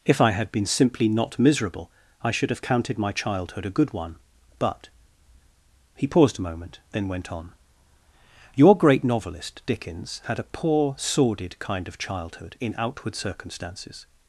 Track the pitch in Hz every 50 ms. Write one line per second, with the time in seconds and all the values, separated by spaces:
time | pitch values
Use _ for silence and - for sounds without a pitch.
0 | _ - 147 - 131 113 98 101 113 - - 113 101 - - - 135 120 - -
1 | 117 107 110 113 113 - - - 120 147 151 127 117 92 - 90 87 _ _ _
2 | _ _ _ _ - 120 110 - 143 131 123 - - - 127 120 113 - 117 104
3 | 104 101 98 - - 113 101 95 90 - - - 98 101 92 - 151 131 - 90
4 | 82 82 82 - _ _ _ _ _ _ _ _ 127 104 - - - - _ _
5 | _ _ _ _ _ _ - - _ _ _ _ _ _ _ _ _ _ _ -
6 | 143 139 - 175 151 117 - - 95 87 82 82 87 87 - - _ _ - 110
7 | 101 95 92 90 87 - 90 85 82 87 - _ _ _ _ _ _ _ _ _
8 | _ _ _ _ _ _ - - - - - 135 139 185 208 175 170 151 - -
9 | - 123 120 113 98 90 82 80 - - _ - _ - 117 - - 85 82 87
10 | 98 - - - - - 113 - - _ - - - 160 151 151 147 139 135 -
11 | - - - 156 139 117 104 - 92 87 - _ - - 101 92 87 - - -
12 | - - 98 92 82 85 - - 87 85 - _ 127 107 - - 117 120 139 -
13 | - 110 - - - 101 90 - - 90 - - 95 87 95 - - - - -
14 | - _ _ _ _